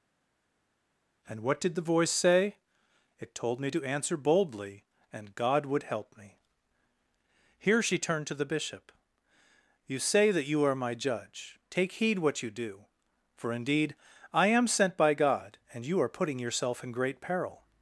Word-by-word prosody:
"And 110 0 -11
what 140 +5 -1
did 185 -2 -1
the - - 0
voice 170 -1 +2
say?" 185 +3 +4 0.6
"It - - -14
told 120 +3 -4
me 140 0 -3
to 165 -2 -3
answer 145 +6 -2
boldly, 125 - 0 0.3
and 105 -2 -14
God 135 +5 +2
would 145 +1 -2
help 105 0 -7
me." 100 -3 -23 1.2
Here 220 +4 +4
she 185 -5 +2
turned 160 -3 -2
to 160 - -5
the 145 0 -2
bishop. 155 +1 -5 1.0
"You 130 -1 -6
say 210 +6 +5
that 155 -6 -1
you 150 -1 +2
are 135 -1 +3
my 125 -2 -4
judge. 115 - -6
Take 185 +1 0
heed 220 -2 +1
what 145 -5 0
you 120 - -6
do, 105 -3 -10 0.5
for 115 - -5
indeed 145 +5 0 0.4
I 195 - +5
am 240 +2 +5
sent 200 -4 +3
by 155 -2 +5
God, 140 -9 0
and 120 +1 -11
you 185 +3 +1
are - - +2
putting 145 -9 -4
yourself 120 +1 -2
in 125 - -9
great 130 +2 -3
peril." 180 -3 -5
145 Hz, 170 wpm, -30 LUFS, 120-175 Hz, 1.2 s, say